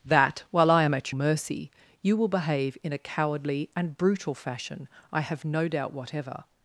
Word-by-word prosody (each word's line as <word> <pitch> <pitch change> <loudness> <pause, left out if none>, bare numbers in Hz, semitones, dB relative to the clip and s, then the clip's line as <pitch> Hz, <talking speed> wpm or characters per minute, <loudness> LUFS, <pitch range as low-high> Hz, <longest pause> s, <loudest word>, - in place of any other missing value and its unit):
"That, 145 -1 +5
while 165 -1 +6
I 165 0 +8
am 150 -3 +4
at 135 0 -4
mercy, 150 +2 -1 0.3
you 205 +3 +3
will 225 0 +2
behave 150 -8 0
in 165 -6 -6
a 140 - -3
cowardly 150 0 -2
and 175 -5 -3
brutal 185 -5 +1
fashion 125 -2 -8 0.2
I 155 - 0
have 155 -1 -4
no 160 +1 0
doubt 155 -3 -3
whatever." 135 +1 -8
155 Hz, 180 wpm, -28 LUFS, 140-165 Hz, 0.3 s, I